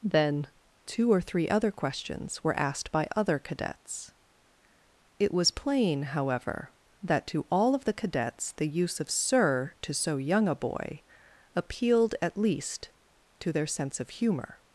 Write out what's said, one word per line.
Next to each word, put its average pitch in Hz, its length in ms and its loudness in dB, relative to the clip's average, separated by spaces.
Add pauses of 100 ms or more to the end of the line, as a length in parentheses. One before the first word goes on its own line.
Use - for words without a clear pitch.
Then 151 460 2 (380)
two 233 260 2
or 180 100 6
three 175 260 0
other 214 240 2
questions - 720 -6
were 160 140 0
asked 143 340 -4
by 156 240 0
other 190 220 2
cadets. - 720 -8 (1040)
It - 160 0
was 175 180 2
plain, 208 540 0
however, 135 680 -2 (300)
that 170 260 0
to - 220 -2
all 220 240 4
of 269 100 -2
the 208 100 0
cadets - 580 -4
the 156 160 -2
use 170 320 -2
of 156 100 -4
"sir" 143 720 2
to 147 120 -6
so 147 240 -2
young 185 300 2
a 151 80 2
boy - 460 -6 (520)
appealed, 226 680 2
at 170 160 -2
least, - 540 -2 (500)
to 165 120 -2
their 151 140 0
sense 139 320 -4
of - 120 -6
humor. 190 500 -2 (140)